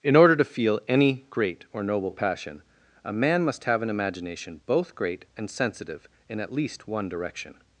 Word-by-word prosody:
In 140 0 +5
order 165 +1 +11
to 150 - +5
feel 110 -5 0
any 135 0 +4
great 85 - -2
or 105 - -6
noble 100 -2 -1
passion 75 -3 -4 0.4
a 105 - -6
man 150 +11 +3
must 140 -6 -3
have 115 -1 +2
an 115 - -2
imagination 90 -5 -5
both 175 0 0
great 90 +1 -4
and - - -7
sensitive - - -5 0.2
in 110 - -7
at 105 - -7
least 145 0 -4
one 105 -2 -4
direction. 90 -1 -8
110 Hz, 185 wpm, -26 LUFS, 95-135 Hz, 0.4 s, order